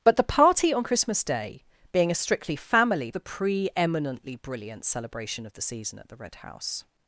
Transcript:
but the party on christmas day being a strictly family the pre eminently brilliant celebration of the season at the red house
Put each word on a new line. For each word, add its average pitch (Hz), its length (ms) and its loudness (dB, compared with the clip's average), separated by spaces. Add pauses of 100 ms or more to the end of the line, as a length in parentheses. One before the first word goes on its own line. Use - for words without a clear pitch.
but 226 120 8
the 233 80 4
party 330 500 6
on 240 100 0
christmas 233 400 -2
day 113 400 -4 (280)
being 175 180 4
a 170 60 0
strictly - 400 -2
family 196 580 2
the 185 80 -6
pre 196 560 -2
eminently 147 600 -2
brilliant 110 480 -10
celebration 117 640 -6
of 107 80 -16
the - 80 -10
season 110 360 -8
at 104 100 -20
the 113 80 -18
red - 200 -16
house - 480 -12 (240)